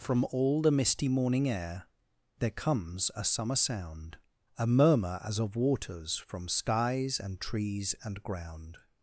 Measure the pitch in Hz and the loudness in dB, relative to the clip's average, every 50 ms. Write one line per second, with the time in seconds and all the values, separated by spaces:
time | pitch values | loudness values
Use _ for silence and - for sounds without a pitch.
0 | - - 131 123 - - - 127 131 135 143 156 156 156 143 139 131 - - - | 0 2 2 2 2 2 2 2 2 4 2 4 4 6 4 6 4 2 0 0
1 | 147 135 131 131 127 127 127 131 143 135 113 92 85 85 87 95 - _ _ _ | 0 2 2 2 2 2 2 2 2 0 0 -2 -4 -6 -8 -10 -12 _ _ _
2 | _ _ _ _ _ _ _ _ - 110 - - - 156 151 113 85 82 90 92 | _ _ _ _ _ _ _ _ -2 -2 -2 -2 0 0 0 0 -2 -4 -6 -4
3 | - - - 107 101 - - - 110 113 135 131 - - 123 101 90 82 78 80 | -4 -4 -4 -4 -2 -2 -2 -2 -2 -2 0 -2 0 -2 -2 -6 -6 -8 -10 -10
4 | 80 80 - - _ _ _ _ _ _ _ - 117 117 120 127 143 160 156 120 | -12 -12 -14 -16 _ _ _ _ _ _ _ -2 2 4 6 8 8 8 8 6
5 | 95 87 90 90 - - 104 107 113 101 104 117 123 139 135 - - - 92 85 | 2 0 -4 -6 -6 -4 -2 -2 -2 -2 0 0 2 2 2 0 -2 -8 -10 -10
6 | 80 80 - - - - - 92 90 87 - - - - 110 110 120 123 127 131 | -6 -6 -6 -6 -6 -10 -10 -8 -6 -4 -4 -2 0 0 0 2 0 0 0 -2
7 | 131 135 127 - 101 98 95 - - - - 107 104 104 101 101 98 92 - - | -2 -2 -4 -4 -4 -6 -6 -6 -4 -2 -2 0 0 -2 -2 -4 -4 -4 -6 -6
8 | - 110 101 101 - - 95 87 82 82 82 80 80 80 85 - - _ _ _ | -6 -8 -8 -8 -6 -6 -6 -6 -6 -10 -10 -10 -12 -14 -14 -16 -20 _ _ _